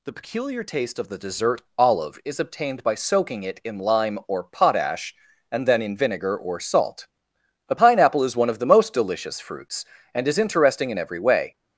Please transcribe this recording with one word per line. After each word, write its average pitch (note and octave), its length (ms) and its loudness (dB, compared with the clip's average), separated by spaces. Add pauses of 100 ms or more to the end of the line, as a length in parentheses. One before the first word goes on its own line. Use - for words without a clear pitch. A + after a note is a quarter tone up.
The - 100 -12
peculiar B3 500 -8
taste B2 340 -4
of G2+ 120 -6
the G2 100 -10
dessert A2+ 420 -4 (160)
olive F#2+ 480 2
is C#3+ 140 -8
obtained C#3 420 -6
by A2+ 140 0
soaking D#3 480 -2
it F#2+ 200 -8
in G#2+ 140 -8
lime G#2+ 400 0 (100)
or F#2+ 160 -4
potash, F2 720 0 (380)
and B2 160 -2
then A#2+ 140 4
in G#2 140 -6
vinegar G2 400 -2
or F2 240 -6
salt. - 460 -2 (640)
A C3+ 60 0
Pineapple F3+ 500 6
is A#2+ 140 -2
one A#2+ 120 2
of A2 100 -4
the A#2+ 60 -4
most G3 280 6
delicious F2+ 480 -4
fruits, - 440 -14 (300)
and B2+ 120 -2
is D3 120 0
interesting D3 520 2
in G#2 60 -4
every E2+ 220 -6
way. F2+ 380 0 (200)